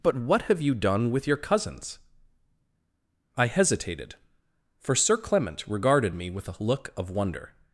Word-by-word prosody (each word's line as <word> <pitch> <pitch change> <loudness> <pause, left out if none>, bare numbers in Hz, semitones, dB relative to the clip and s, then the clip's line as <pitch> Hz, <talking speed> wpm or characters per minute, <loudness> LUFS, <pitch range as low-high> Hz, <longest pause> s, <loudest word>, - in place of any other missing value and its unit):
But - - +3
what 135 - +1
have 210 -7 +1
you 145 -1 +2
done 110 +1 0
with 135 +2 -2
your 145 -1 +3
cousins?" 205 +9 -3 1.4
I 125 - +5
hesitated, 120 - 0 0.6
for 135 - -1
Sir 135 - +6
Clement 205 -3 -2
regarded 105 -1 +2
me 90 +1 -8
with 100 +1 -10
a 95 +3 -10
look 130 +4 -2
of 95 -1 -7
wonder. 95 -4 -5
125 Hz, 155 wpm, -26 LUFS, 100-145 Hz, 1.4 s, Sir